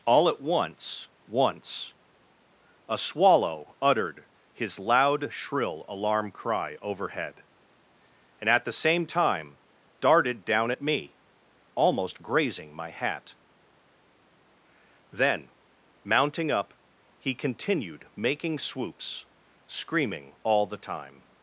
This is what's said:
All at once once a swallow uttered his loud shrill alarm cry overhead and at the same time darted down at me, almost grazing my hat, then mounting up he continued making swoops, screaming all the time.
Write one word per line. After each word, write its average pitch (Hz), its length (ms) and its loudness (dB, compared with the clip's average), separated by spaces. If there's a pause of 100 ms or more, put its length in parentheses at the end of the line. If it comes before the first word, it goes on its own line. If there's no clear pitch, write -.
All 139 220 8
at - 140 0
once 131 680 -2 (180)
once 101 640 -2 (960)
a 110 80 0
swallow 110 800 2
uttered 104 460 0 (260)
his 107 280 -6
loud 135 520 2
shrill 95 560 -4
alarm 104 440 -2
cry 87 500 -4
overhead 92 640 -6 (960)
and 107 100 -2
at 120 160 2
the 117 80 -4
same 170 320 0
time 98 540 -2 (400)
darted 127 440 4
down 113 280 2
at 123 120 -2
me, 139 360 -4 (580)
almost 117 480 0
grazing 98 500 -2
my 82 180 -10
hat, - 440 -6 (1800)
then 107 400 0 (540)
mounting 143 440 2
up 107 260 -2 (440)
he 131 160 -4
continued 123 800 -4
making 143 440 -2
swoops, - 680 -8 (420)
screaming 92 800 -4
all 104 200 4
the 95 140 -8
time. 71 460 -12 (180)